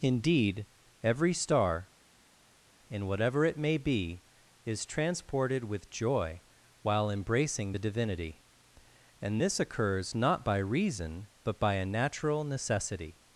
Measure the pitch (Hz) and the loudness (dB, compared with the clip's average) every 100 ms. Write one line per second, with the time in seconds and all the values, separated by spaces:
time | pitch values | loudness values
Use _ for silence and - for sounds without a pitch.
0 | 135 123 135 165 104 98 104 _ - _ | 2 2 4 4 4 0 -10 _ -20 _
1 | 113 123 170 170 - 147 95 82 92 - | 0 2 2 0 2 4 4 2 -4 -20
2 | _ _ _ _ _ _ _ _ - 107 | _ _ _ _ _ _ _ _ -10 -6
3 | 98 98 117 139 160 147 151 156 139 120 | -2 0 2 2 0 0 0 0 2 0
4 | 85 87 - - - _ - 110 - - | 0 -8 -16 -20 -20 _ -8 -6 -4 -2
5 | 160 175 - 135 131 131 113 101 - - | -2 -2 -4 -2 0 -2 -2 -6 -8 -4
6 | 117 131 82 85 - - - - 107 104 | 0 0 -2 -6 -18 -20 -20 -6 0 2
7 | 107 101 92 117 151 - 98 98 107 107 | 2 -2 0 0 2 -2 -4 -2 -2 0
8 | 113 87 82 - - _ _ - - - | -2 -2 -6 -8 -20 _ _ -20 -20 -20
9 | - _ 101 107 180 - 175 - 104 95 | -20 _ -2 0 0 0 -2 0 0 0
10 | 90 113 127 175 120 101 98 135 208 110 | -2 0 0 2 0 0 2 0 0 -2
11 | 80 82 107 _ - 107 107 98 95 107 | -6 -8 -12 _ -6 0 0 2 0 0
12 | 139 - 151 151 147 135 - 104 - 95 | -2 -2 -2 0 -2 -4 0 -2 -2 -8
13 | 78 - _ | -10 -14 _